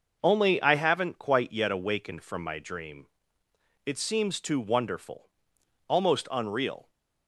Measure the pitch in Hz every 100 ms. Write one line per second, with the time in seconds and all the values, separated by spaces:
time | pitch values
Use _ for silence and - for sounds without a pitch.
0 | _ _ 165 214 202 175 139 147 160 175
1 | 180 - - 131 123 107 107 95 95 104
2 | - 85 - 92 82 80 71 87 80 71
3 | 69 _ _ _ _ _ _ _ - 135
4 | - 220 208 - - 147 101 120 110 87
5 | - - _ _ _ _ _ _ - 160
6 | 190 135 - 127 107 107 120 - _ _
7 | _ _